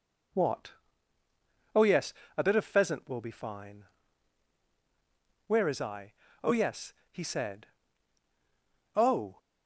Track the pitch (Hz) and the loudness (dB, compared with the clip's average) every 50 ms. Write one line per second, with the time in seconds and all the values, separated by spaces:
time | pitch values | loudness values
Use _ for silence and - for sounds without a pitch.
0 | _ _ _ _ _ _ _ 190 175 127 - - _ - - _ _ _ _ _ | _ _ _ _ _ _ _ 0 0 0 0 -4 _ -20 -20 _ _ _ _ _
1 | _ _ _ _ _ _ _ _ _ _ _ _ _ _ _ 214 220 208 180 139 | _ _ _ _ _ _ _ _ _ _ _ _ _ _ _ 4 6 6 4 2
2 | - - - - - - _ - 143 190 208 220 - - - 202 196 - 160 120 | 2 -2 -14 -16 -20 -10 _ 0 0 2 2 2 0 2 2 2 2 2 -2 -6
3 | - - 131 120 110 117 113 - - 113 104 101 101 101 104 104 101 98 _ _ | -6 -8 -8 -8 -8 -10 -12 -10 -10 -10 -10 -10 -14 -16 -18 -20 -20 _ _ _
4 | _ _ _ _ _ _ _ _ _ _ _ _ _ _ _ _ _ _ _ _ | _ _ _ _ _ _ _ _ _ _ _ _ _ _ _ _ _ _ _ _
5 | _ _ _ _ _ _ _ _ _ _ 208 226 202 156 131 - 139 110 104 101 | _ _ _ _ _ _ _ _ _ _ 0 2 2 0 -2 -4 -6 -8 -8 -10
6 | 98 101 _ _ _ _ _ _ - 185 233 226 202 131 113 - - - _ _ | -14 -16 _ _ _ _ _ _ -2 0 0 2 0 -2 -4 -8 -16 -16 _ _
7 | _ _ _ - 139 - - 160 123 104 98 101 - _ _ _ _ _ _ _ | _ _ _ -10 -10 -6 -6 -6 -6 -6 -8 -12 -18 _ _ _ _ _ _ _
8 | _ _ _ _ _ _ _ _ _ _ _ _ _ _ _ _ _ _ _ 202 | _ _ _ _ _ _ _ _ _ _ _ _ _ _ _ _ _ _ _ 2
9 | 226 262 240 139 107 95 92 _ _ _ _ _ _ | 2 4 2 0 -4 -8 -12 _ _ _ _ _ _